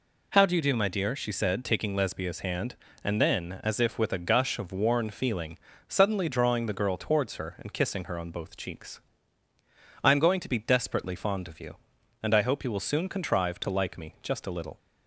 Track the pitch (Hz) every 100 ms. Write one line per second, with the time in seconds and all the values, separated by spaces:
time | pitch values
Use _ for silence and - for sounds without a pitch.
0 | _ _ _ 202 196 175 139 120 101 98
1 | 98 131 - - 98 101 - 110 107 98
2 | 95 - 90 - 95 90 110 - - -
3 | 104 104 156 107 85 95 107 107 117 -
4 | 110 92 87 117 127 - 95 95 110 120
5 | 110 - 127 95 80 80 - - _ -
6 | 202 214 170 127 123 120 113 98 101 92
7 | - 156 123 - 80 - - - 139 98
8 | 90 87 85 85 78 - - 82 - -
9 | _ _ _ _ _ _ _ _ - -
10 | 143 143 160 190 - 120 - 127 - 117
11 | 90 92 107 98 87 - 80 - _ _
12 | _ _ 107 107 107 143 127 101 - 147
13 | 180 - - 101 90 90 - 95 95 -
14 | 78 - - 131 - 87 82 - _ _